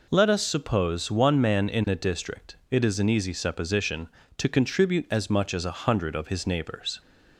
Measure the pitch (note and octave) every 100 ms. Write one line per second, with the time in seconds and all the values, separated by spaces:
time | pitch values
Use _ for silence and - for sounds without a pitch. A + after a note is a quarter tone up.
0 | _ F3 G#3+ G#3 - D3+ - G#2+ F2 E2+
1 | - G#2+ C3+ D3 A2+ G2+ G2+ A2+ G2+ F#2
2 | F#2+ E2+ - - - - _ B2+ A#2 G2
3 | G2+ A2+ F#2 F2 F2 E2 E2 G2+ - D#2
4 | D#2+ - _ - C3+ C#3 B2 - F#3+ F3
5 | - A2 G2 G2+ G2 F#2 F2 - - A2
6 | E2 D2+ D#2 F#2 - F2 D#2 - - -
7 | _ _ _